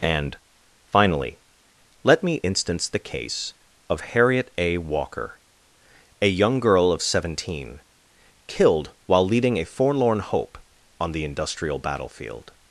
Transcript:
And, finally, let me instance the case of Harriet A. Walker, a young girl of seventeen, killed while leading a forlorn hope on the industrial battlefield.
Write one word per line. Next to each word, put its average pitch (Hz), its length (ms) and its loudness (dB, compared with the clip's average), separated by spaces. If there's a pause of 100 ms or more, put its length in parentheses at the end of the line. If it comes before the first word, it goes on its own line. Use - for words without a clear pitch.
And, 76 340 -2 (560)
finally, 82 460 2 (640)
let 151 200 6
me 175 200 0
instance 90 460 -2
the 104 100 -4
case - 540 -10 (360)
of 85 120 -2
Harriet 127 560 2
A. 87 220 0
Walker, 73 600 -6 (840)
a 104 60 4
young 104 320 4
girl 95 320 4
of 82 100 0
seventeen, 78 800 -4 (680)
killed 85 420 2 (160)
while 92 200 4
leading 120 320 0
a 78 60 -4
forlorn 131 560 0
hope - 380 -4 (420)
on 82 120 -4
the 78 120 -4
industrial 73 540 -6
battlefield. 65 760 -10 (160)